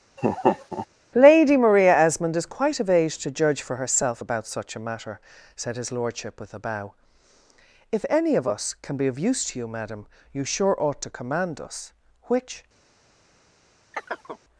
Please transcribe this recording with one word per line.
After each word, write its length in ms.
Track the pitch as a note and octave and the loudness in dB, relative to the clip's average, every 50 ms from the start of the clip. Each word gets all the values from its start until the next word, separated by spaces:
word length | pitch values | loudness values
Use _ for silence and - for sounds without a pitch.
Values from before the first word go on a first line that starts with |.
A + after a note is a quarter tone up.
| _ _ _ - - A#2 - F#5 - - D4 - - _ - - - _ _ _ _ _ - | _ _ _ -2 -2 -2 -2 2 0 0 0 0 -8 _ -10 -10 -10 _ _ _ _ _ 4
"Lady 400 | A#3 C4 C#4+ D#4 D#4+ D#4+ C4 C#4+ | 8 10 10 10 10 6 6 4
Maria 400 | C4 B3 A3 G3+ G3+ F#3+ F3+ E3+ | 4 6 6 6 6 6 6 6
Esmond 400 | C#3+ D#3+ E3 D#3 - F3 E3 D#3+ | 6 6 4 2 0 -4 -2 -2
is 80 | E3+ E3 | -4 -6
quite 360 | - - - C4+ D4+ D4 - | -6 -6 -2 -2 -2 -2 -2
of 100 | A3 F#3 | 0 2
age 280 | F#3 E3+ D#3+ D#3 - - | 4 4 4 2 -4 -6
to 120 | - D3 | -10 -10
judge 320 | C3 - D#3+ D3+ C#3+ - | -2 0 0 0 0 -2
for 140 | - - C3 | -6 -8 -8
herself 480 | A#2 C3 A#2+ - - - B2 A#2 - | -6 -4 -2 -2 0 0 -2 -4 -6
about 240 | A2+ - A#2+ A2 - | -6 -4 -4 -6 -6
such 320 | - - A#2+ G#2 - - | -6 -10 -10 -10 -8 -12
a 80 | A2+ A2 | -10 -8
matter," 340 | A#2 A2+ A2 - A2+ G#2 - _ - - - - _ _ | -8 -8 -8 -10 -14 -14 -14 _ -20 -20 -20 -20 _ _
said 180 | - - B2+ A2+ | -10 -10 -8 -8
his 160 | B2 A#2+ - | -8 -8 -6
lordship, 480 | C3 B2 A#2+ A#2 A2 - - G#2+ _ - | -6 -4 -4 -4 -6 -8 -12 -14 _ -14
with 140 | A2+ - - | -16 -16 -14
a 60 | G2+ | -10
bow. 340 | - A2+ A2 G#2 G2+ G2 _ _ _ _ _ _ _ _ _ _ _ _ _ _ _ _ _ _ _ _ | -8 -6 -6 -6 -8 -12 _ _ _ _ _ _ _ _ _ _ _ _ _ _ _ _ _ _ _ _
"If 140 | - G#3 - | -6 -6 -2
any 280 | - C#4 D#4 E4 E4 C4+ | 0 0 0 2 2 2
of 120 | E3+ C3 | 2 0
us 280 | - G#2 - - - - _ | 0 -4 -4 -6 -10 -10 _
can 140 | - - D3 | -10 -10 -4
be 120 | C3 C3+ | -2 -2
of 120 | C3+ B2 C3 | -2 -2 0
use 240 | E3 A#3+ C4 - - | -2 -2 -2 -2 -4
to 120 | - - B2+ | -8 -8 -10
you, 80 | A#2 | -10
madam, 400 | A2+ A2+ A2+ A2 G#2+ A2 G#2 G#2 - _ _ _ _ | -8 -8 -8 -8 -8 -10 -14 -14 -20 _ _ _ _
you 140 | - C#3 C#3 | -8 -6 -6
sure 360 | - - - G3 G3 F#3+ - | -4 -2 0 0 0 0 0
ought 200 | - D3 C3+ - | -2 -4 -4 -6
to 80 | - B2 | -12 -14
command 500 | - - B2+ A#2+ C#3+ E3+ F#3 F3 D3 - | -12 -10 -8 -4 -4 -2 -2 -4 -6 -10
us." 320 | C2+ - - - - - _ _ _ _ _ _ _ - | -12 -14 -14 -16 -16 -18 _ _ _ _ _ _ _ -2
Which 340 | A#3+ B3+ B3 - - - _ _ _ _ _ _ _ _ _ _ _ _ _ _ _ _ _ _ _ _ _ _ _ _ _ _ - - - - A3 - _ - C#3 _ _ _ _ | -2 -2 -2 -6 -18 -18 _ _ _ _ _ _ _ _ _ _ _ _ _ _ _ _ _ _ _ _ _ _ _ _ _ _ -12 -12 -10 -10 -12 -12 _ -18 -18 _ _ _ _